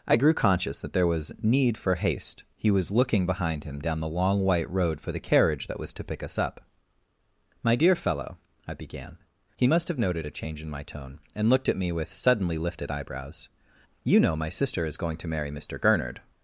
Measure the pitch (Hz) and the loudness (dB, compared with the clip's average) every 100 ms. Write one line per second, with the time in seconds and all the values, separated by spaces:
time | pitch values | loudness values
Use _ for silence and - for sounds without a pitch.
0 | - 143 143 160 104 92 - 71 76 92 | 2 4 4 4 4 2 0 -4 -2 2
1 | 87 82 76 - 110 135 127 113 95 85 | 2 2 -2 -2 2 4 2 0 0 2
2 | 95 69 - - _ _ 110 98 87 107 | 0 0 -4 -6 _ _ 2 2 2 2
3 | 127 104 90 87 85 78 73 71 80 80 | 2 2 0 0 -2 -2 -6 -6 -4 -2
4 | 78 85 92 101 95 87 69 92 87 76 | -2 0 0 2 2 2 0 0 0 0
5 | - 76 - 147 90 73 - - 73 - | -4 -6 0 2 4 0 -6 -8 -8 -10
6 | - 78 73 - 85 - _ _ _ _ | -8 -8 -6 -4 -4 -6 _ _ _ _
7 | _ _ _ _ _ _ 113 120 165 180 | _ _ _ _ _ _ 0 4 4 4
8 | - 73 65 - _ _ - 78 76 71 | 0 -2 -6 -12 _ _ -12 -10 -8 -10
9 | 65 - _ _ _ _ 127 165 - 147 | -12 -16 _ _ _ _ 2 2 0 0
10 | 95 82 78 - 78 76 78 71 73 76 | 0 0 -4 -6 -8 -6 -8 -8 -8 -10
11 | 67 69 _ 107 110 131 - 92 87 82 | -12 -14 _ 0 2 4 2 0 0 -2
12 | 78 - 123 120 90 80 85 - 71 73 | -4 0 2 2 2 0 -2 -4 -6 -6
13 | 71 65 67 - - _ _ _ _ _ | -6 -8 -8 -12 -14 _ _ _ _ _
14 | 127 208 113 78 78 - 139 - 80 - | 2 4 4 0 -2 0 0 0 -2 -2
15 | 82 78 82 80 73 73 - 71 107 98 | -4 -4 -4 -4 -4 -6 -8 0 2 2
16 | 64 - _ _ | -2 -10 _ _